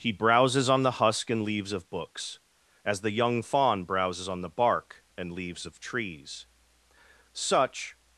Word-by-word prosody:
He 115 - 0
browses 125 +6 +5
on 135 0 +5
the 130 -2 +2
husk 110 +3 +2
and 115 -2 0
leaves 105 -1 -3
of 95 -4 -6
books, - - -8 0.4
as 105 -2 -1
the 110 - -1
young 120 +1 +1
fawn 135 -10 +2
browses 90 0 -2
on 90 -2 -6
the 90 - -8
bark 120 +9 0
and 90 -1 -8
leaves 90 -2 -8
of - - -17
trees. 105 -10 -7 0.9
Such - - 0
105 Hz, 160 wpm, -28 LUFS, 90-120 Hz, 0.9 s, browses